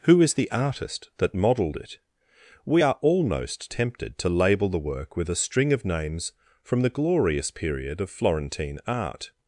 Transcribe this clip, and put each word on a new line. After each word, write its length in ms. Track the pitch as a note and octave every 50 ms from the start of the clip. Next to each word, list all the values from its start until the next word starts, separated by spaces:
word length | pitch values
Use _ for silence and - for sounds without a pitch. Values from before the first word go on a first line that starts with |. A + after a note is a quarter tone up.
| -
Who 180 | - F3 F3
is 120 | E3+ D3 -
the 160 | - B2 -
artist 580 | - A2+ C3 C#3+ B2 - - - - - - _ _
that 180 | - F#2+ F2 -
modelled 420 | F#2 F#2+ A2+ B2+ A#2+ F#2+ D#2 D2
it? 220 | - - - - _ _ _ _ _ _ _ _ _ - - - _ _
We 180 | - D3+ E3+
are 160 | D#3 C3+ - -
almost 680 | - D3+ F3 F#3+ E3 A#2 D#2+ C2 B1 - - - - -
tempted 480 | - - A#2+ A#2+ - - - A1+ - -
to 100 | - F#2
label 400 | F2 F2 F2+ F#2+ G2+ G2 G2+ G2
the 100 | F#2 E2
work 380 | D2 D2 C#2 C2 C#2+ _ -
with 120 | F2+ E2+ E2+
a 60 | F2
string 380 | - - - - B2+ C#3 D3 C#3+
of 120 | B2 -
names 480 | F#2+ E2+ D#2+ D#2 D2+ D#2+ E2 - - _ _ _ _ _ _ _
from 180 | - - B2
the 80 | B2+ B2
glorious 640 | - - D3 E3+ F3+ E3 A2+ E2+ D2+ C#2+ - -
period 480 | _ - - D#2+ C#2+ C2+ C2 C#2 D2+ F#2
of 100 | G2 -
Florentine 680 | - - A2+ G2+ E2 D2+ D2 C#2+ - - D#2 C#2+ C#2+ C#2 _
art." 440 | - A#2+ B2 G#2 C#2+ - - - - _ _ _